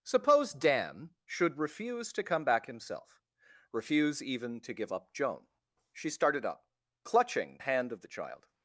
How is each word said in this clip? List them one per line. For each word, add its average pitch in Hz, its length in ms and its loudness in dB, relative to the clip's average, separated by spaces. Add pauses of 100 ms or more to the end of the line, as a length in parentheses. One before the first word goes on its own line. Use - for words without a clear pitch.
Suppose 285 480 4
Dan 127 600 0 (140)
should 160 340 0
refuse 226 540 -6
to 202 100 -4
come 160 200 0
back 120 220 2
himself; - 560 -12 (500)
refuse 151 520 2
even 120 380 -6
to 123 120 -10
give 101 180 -4
up - 220 -6
Joan! 120 320 -2 (480)
She - 160 -8
started 147 340 0
up, 87 240 -6 (360)
clutching 107 560 0
hand 127 320 0
of 107 80 -10
the - 80 -20
child. 71 400 -12 (180)